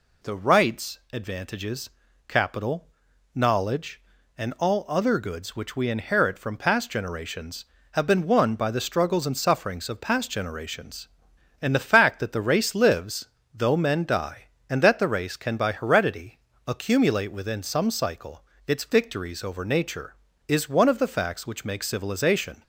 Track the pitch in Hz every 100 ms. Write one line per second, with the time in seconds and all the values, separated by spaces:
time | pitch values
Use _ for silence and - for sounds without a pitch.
0 | _ _ - 101 104 190 147 113 - -
1 | _ 120 104 92 95 104 101 127 - _
2 | _ _ - 120 98 104 110 165 _ _
3 | _ _ _ 131 120 104 98 143 - -
4 | _ _ _ - 113 - 175 202 - 156
5 | 233 190 101 85 90 - 107 127 123 110
6 | - 208 117 95 117 107 175 226 - 117
7 | 95 82 80 - 82 - - _ _ -
8 | 151 196 151 240 117 110 110 117 - 170
9 | 175 180 143 131 - 165 104 90 - 113
10 | - 247 240 110 90 80 78 - 87 -
11 | - _ _ _ _ _ 143 135 - 226
12 | 185 - 117 113 104 180 - 196 233 90
13 | 98 - - _ _ 117 117 160 156 151
14 | 170 107 73 - - _ _ 135 180 233
15 | 185 104 90 - - 113 107 104 117 180
16 | 175 85 90 _ _ _ - 123 - 247
17 | 208 104 98 98 98 107 - 143 214 -
18 | 95 82 73 76 _ _ - 143 - -
19 | 233 101 87 85 98 90 95 156 165 -
20 | 69 _ _ _ - 151 147 143 254 247
21 | 165 - 87 87 - 110 110 101 - 101
22 | 98 95 151 196 - -